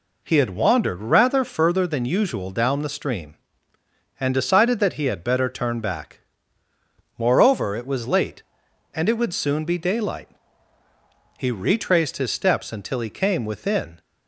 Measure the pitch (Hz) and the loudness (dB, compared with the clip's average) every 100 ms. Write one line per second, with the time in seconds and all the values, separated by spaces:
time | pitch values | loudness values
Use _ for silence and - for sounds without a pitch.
0 | _ _ - 156 117 92 151 247 131 92 | _ _ 0 2 2 2 2 4 0 -4
1 | 110 165 247 - - - 165 180 180 147 | 2 4 4 2 -2 0 2 2 0 -2
2 | 120 185 208 104 92 98 120 143 147 - | 0 0 0 -2 -4 0 0 0 -4 -6
3 | 143 104 76 - _ _ _ _ _ _ | -4 -4 -6 -18 _ _ _ _ _ _
4 | _ _ 131 131 - 190 233 220 208 127 | _ _ 0 0 2 4 4 2 0 0
5 | 139 95 120 127 127 - 120 120 107 80 | -2 -2 -2 0 -2 -2 -4 -2 -4 -6
6 | - - _ _ _ _ _ _ _ _ | -8 -20 _ _ _ _ _ _ _ _
7 | _ - 117 131 233 208 107 104 127 135 | _ -2 2 6 6 4 -2 -4 -4 -4
8 | 117 185 95 - _ _ _ _ _ 160 | 0 0 0 -6 _ _ _ _ _ -2
9 | 175 233 233 - 143 147 156 175 180 226 | 0 0 -2 -2 -2 -2 -2 -2 -2 -2
10 | 202 78 - _ _ _ _ _ _ _ | -2 -6 -12 _ _ _ _ _ _ _
11 | _ _ _ _ 127 104 104 220 - 175 | _ _ _ _ -4 -2 0 0 2 2
12 | 160 - 131 - - - - 107 - 127 | 2 -4 -4 0 0 0 -2 -10 -4 -4
13 | 113 - 196 175 107 104 190 208 80 82 | -4 -2 -2 0 -2 -4 -2 -2 -4 -14
14 | _ _ | _ _